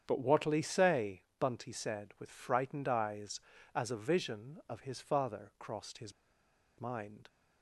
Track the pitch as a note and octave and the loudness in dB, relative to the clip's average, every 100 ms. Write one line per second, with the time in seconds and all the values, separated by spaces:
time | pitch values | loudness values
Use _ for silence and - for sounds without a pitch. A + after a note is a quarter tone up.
0 | - C3 B2 D3 D#3 D3+ - - F#3 D3 | 0 0 4 4 4 0 0 6 6 6
1 | G#2 F#2 _ _ C3+ A#2 - A2 B2+ G#2 | 0 -6 _ _ 0 0 -8 -6 -4 -4
2 | G2+ - A2 - - B2+ C3+ D3 C#3 A#2+ | -8 -14 -16 -12 2 2 2 -2 2 2
3 | G#2+ G#2 G#2 - - - - D3 A#2+ A#2 | 2 -2 -8 -12 -12 -20 -6 -2 -2 -2
4 | A2 F3+ - G#2+ A#2+ F3 - A2+ C3+ B2 | 2 2 0 -8 -10 -14 -10 -10 -8 -10
5 | - D3 C3 G2+ G#2 _ - G#2+ - - | 0 2 2 -4 -10 _ -8 -8 -8 -14
6 | A2 - _ _ _ _ _ _ A#2+ A#2+ | -14 -16 _ _ _ _ _ _ -6 -4
7 | G#2 G#2+ - _ _ _ | -6 -14 -20 _ _ _